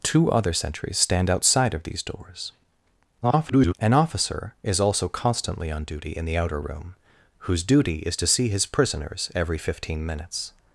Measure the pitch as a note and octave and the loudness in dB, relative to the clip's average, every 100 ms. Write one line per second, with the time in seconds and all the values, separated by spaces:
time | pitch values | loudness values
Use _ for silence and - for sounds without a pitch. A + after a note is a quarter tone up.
0 | - D#3 E3 A2+ G2+ E2 D#2 E2 - - | 4 4 4 2 2 -2 -4 -6 -6 -2
1 | - F#2 F#2 F2+ - C3 B2+ - - - | 2 2 2 2 4 4 2 -2 -6 -8
2 | - - - - - _ _ _ _ _ | -8 -12 -14 -14 -14 _ _ _ _ _
3 | _ _ A#2+ D3+ D#3 C3+ A#2+ - A2 B2+ | _ _ 2 2 4 4 4 4 4 4
4 | C#3+ F#2+ - D#2 G#2 _ A2 F#2+ G2+ - | 4 0 -4 -4 -8 _ -2 2 2 2
5 | F2+ - A#2+ A#2 - - E2 D2+ D2+ D2+ | -2 0 0 0 -4 -4 -4 -4 -6 -8
6 | D#2+ D#2+ E2 E2 E2+ D2+ - D2+ E2 - | -8 -6 -2 0 0 -2 -6 -10 -12 -16
7 | _ _ _ _ - F2 - C#3+ C3+ D#2+ | _ _ _ _ -2 0 4 4 4 -2
8 | E2 - - - B2 G2 - - B2+ D2+ | -4 -2 0 2 2 0 0 0 0 -2
9 | D2 - - - D#2+ D#2+ - E2 - D#2 | -8 -8 -4 -2 -2 -2 -4 -6 -6 -6
10 | D#2+ D2+ E2+ - - _ _ | -4 -6 -8 -10 -10 _ _